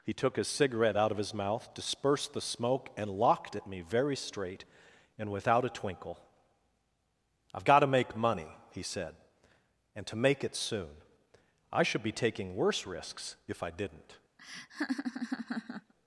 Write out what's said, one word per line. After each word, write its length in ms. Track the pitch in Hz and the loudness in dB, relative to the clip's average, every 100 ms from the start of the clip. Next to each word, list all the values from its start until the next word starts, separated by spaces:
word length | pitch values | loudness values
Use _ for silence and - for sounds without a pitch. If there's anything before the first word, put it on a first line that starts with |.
He 100 | - | -6
took 220 | 107 131 | 0 0
his 120 | 120 101 | 0 -2
cigarette 500 | - 143 113 113 101 | 2 2 4 4 4
out 140 | 110 | 2
of 80 | 104 | 2
his 140 | 98 | -2
mouth, 400 | 104 98 117 - | -2 -2 -2 -4
dispersed 600 | - - - 139 143 - | -10 -6 0 2 2 0
the 80 | 110 | -6
smoke, 520 | - - 120 135 - - | -6 -2 0 0 -2 -6
and 220 | 104 95 | -4 2
locked 360 | 123 165 - | 4 4 -2
at 140 | 104 101 | -10 -8
me 140 | 95 | -10
very 340 | 85 113 147 | 0 2 2
straight 500 | 135 - - 90 95 - - - - _ - | -2 -6 -6 -8 -8 -16 -20 -20 -20 _ -10
and 140 | 104 | -6
without 340 | 101 123 117 | -2 4 4
a 40 | 127 | 4
twinkle." 500 | - 101 87 85 87 - _ _ _ _ _ _ _ _ _ _ _ _ | -4 -6 -6 -10 -12 -16 _ _ _ _ _ _ _ _ _ _ _ _
I've 100 | 98 | -2
got 160 | 92 143 | 8 8
to 60 | 139 | 8
make 280 | 131 120 | 4 2
money," 320 | 110 117 98 76 - - | 2 2 2 -6 -16 -14
he 120 | 98 | -10
said," 340 | 90 101 82 80 _ _ _ _ _ _ _ 107 | -6 -6 -6 -10 _ _ _ _ _ _ _ -12
and 100 | 95 | -8
to 80 | |
make 300 | 110 135 139 | 2 4 4
it 100 | 113 | -2
soon. 400 | - - 110 80 76 - _ _ _ _ _ _ | -4 -4 -4 -6 -14 -20 _ _ _ _ _ _
I 100 | 131 | 0
should 200 | 160 127 | 2 0
be 100 | 110 | -2
taking 420 | - 117 - 95 | 0 0 0 -6
worse 320 | 92 185 202 101 | 0 0 0 -6
risks 480 | 85 - - - - - | -8 -10 -12 -12 -14 -10
if 120 | 98 | -6
I 100 | 87 | -6
didn't." 480 | 82 101 76 - - _ _ - - - - 285 254 247 254 247 254 - 226 - 214 _ _ | -6 -8 -8 -20 -20 _ _ -16 -16 -16 -8 -4 -4 -4 -8 -8 -8 -8 -10 -10 -16 _ _